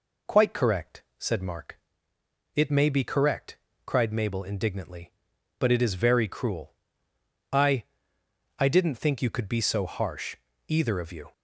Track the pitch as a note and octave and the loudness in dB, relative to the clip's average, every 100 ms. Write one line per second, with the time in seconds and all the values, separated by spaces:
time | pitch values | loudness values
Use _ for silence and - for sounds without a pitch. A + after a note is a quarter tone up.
0 | _ _ - G#3 G#3+ - A#2+ F2+ - - | _ _ 2 4 4 2 0 0 -4 -20
1 | _ _ - A2 F2+ E2+ - - _ _ | _ _ -4 -2 -2 -6 -12 -20 _ _
2 | _ _ _ _ _ - D3 C#3+ D3 C#3 | _ _ _ _ _ -2 0 2 2 2
3 | B2+ C#3+ C#3+ G#2 - - _ _ - C3 | 0 0 0 0 -10 -20 _ _ -2 0
4 | A#2 A2 G#2+ F#2+ F#2 G2+ A2 F#2+ F2 F2 | 0 0 -2 -2 -6 -2 -2 -4 -10 -14
5 | E2+ _ _ _ _ _ B2+ A#2+ A#2+ F#2 | -14 _ _ _ _ _ 2 2 2 2
6 | A#2 B2 G#2+ - A#2+ F2 C#2+ _ _ _ | 2 2 0 -2 -4 -4 -10 _ _ _
7 | _ _ _ _ _ C#3 C#3+ C3 - _ | _ _ _ _ _ 2 2 0 -4 _
8 | _ _ _ _ _ _ C#3 E3 E3+ B2+ | _ _ _ _ _ _ 2 4 2 0
9 | D3+ C3+ B2 - G#2 A#2 - A2 F#2 - | -2 0 -2 -2 -2 -2 0 -2 -2 -2
10 | G2+ D2 - - _ _ - D#3+ B2 F#2 | -4 -4 -12 -14 _ _ -2 0 0 -2
11 | E2+ E2+ D2 _ | -4 -10 -12 _